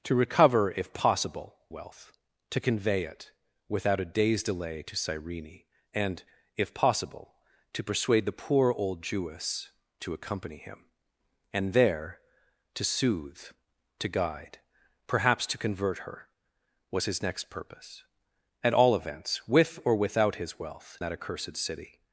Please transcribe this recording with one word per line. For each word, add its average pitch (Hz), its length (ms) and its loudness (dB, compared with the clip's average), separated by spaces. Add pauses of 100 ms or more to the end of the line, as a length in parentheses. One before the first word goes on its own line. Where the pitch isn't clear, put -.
To - 120 2
recover, 123 560 6
if - 220 -6
possible, 85 640 0 (120)
wealth; 82 440 -16 (380)
to 131 100 0
convey 101 420 0
it, - 300 -12 (340)
without 101 320 2
a 92 60 -2
day's 107 360 2
delay, 85 420 -4
to - 120 -14
Cyrene; 80 720 -8 (280)
and, 98 300 -2 (320)
if - 180 -2
possible, - 600 0 (400)
to 117 100 -6
persuade 110 420 2
the 101 140 -6
poor 135 320 4
old 95 320 -2
Jewess - 680 -6 (280)
to 85 140 -6
accompany 80 460 -6
him, - 260 -16 (680)
and 98 200 -2
there 90 480 2 (540)
to - 100 -4
soothe, 80 640 -2 (520)
to - 80 -6
guide, 82 520 -4 (500)
perhaps 123 380 4
to - 100 -6
convert 98 420 -2
her, - 300 -14 (600)
was 92 160 -2
his 98 160 -4
next - 280 -4
purpose: - 560 -16 (580)
at 120 100 2
all 123 220 6
events, 78 500 -6
with 156 380 4
or 117 140 4
without 104 400 2
his 85 200 -8
wealth, - 440 -12
that 85 140 -4
accursed - 440 -8
city. - 440 -10 (120)